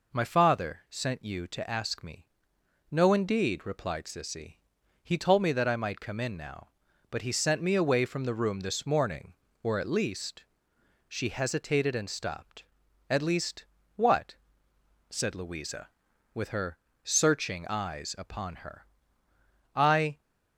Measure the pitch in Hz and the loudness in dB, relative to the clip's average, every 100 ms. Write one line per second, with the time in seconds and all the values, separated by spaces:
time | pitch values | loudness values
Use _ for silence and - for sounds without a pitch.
0 | _ 123 117 170 170 120 82 - _ - | _ -2 2 6 6 4 -2 -8 _ -6
1 | 131 127 107 95 87 - - 113 113 - | -4 -4 -6 -6 -6 -8 -4 -4 -4 -8
2 | 82 - _ _ _ _ _ _ _ 151 | -10 -16 _ _ _ _ _ _ _ 4
3 | 185 202 196 220 151 85 101 - 92 80 | 6 6 2 2 2 0 -6 -6 -4 -6
4 | - 85 80 82 85 - _ _ _ _ | -8 -10 -8 -10 -12 -20 _ _ _ _
5 | - 170 - 202 180 123 123 117 107 101 | -4 0 6 6 6 2 2 2 -2 -4
6 | - 107 123 90 73 - - _ _ _ | -6 -4 -4 -6 -10 -12 -16 _ _ _
7 | _ 117 120 117 156 156 175 196 156 127 | _ -4 -2 0 2 2 2 2 4 4
8 | 127 139 127 113 113 98 95 - 139 151 | 2 -2 -2 0 0 0 -4 -4 0 2
9 | 120 85 - - _ _ 113 107 92 208 | 2 -2 -10 -20 _ _ -2 0 0 0
10 | 156 90 - - _ _ _ _ _ _ | 0 -4 -10 -12 _ _ _ _ _ _
11 | _ - 117 - 131 151 - 143 139 123 | _ -6 -4 -2 -2 -2 2 2 2 -2
12 | 98 - 98 73 - - - _ _ _ | -6 -6 -6 -8 -14 -20 -20 _ _ _
13 | _ 139 151 170 - - - _ _ - | _ 0 2 0 -2 -8 -20 _ _ 2
14 | 233 85 - - _ _ _ _ _ _ | 4 4 0 -20 _ _ _ _ _ _
15 | _ - 113 92 87 85 73 - - _ | _ -4 -4 -4 -8 -8 -8 -10 -14 _
16 | _ _ _ 117 107 107 90 - _ _ | _ _ _ -6 -2 -2 -4 -8 _ _
17 | - - 156 147 - 90 85 107 95 76 | 0 4 6 4 0 -6 -4 -4 -4 -6
18 | 73 - 92 107 92 85 - - _ _ | -8 -10 -10 -6 -8 -8 -14 -14 _ _
19 | _ _ _ _ _ _ _ 135 147 156 | _ _ _ _ _ _ _ 2 4 6
20 | 156 147 _ _ _ | 2 -4 _ _ _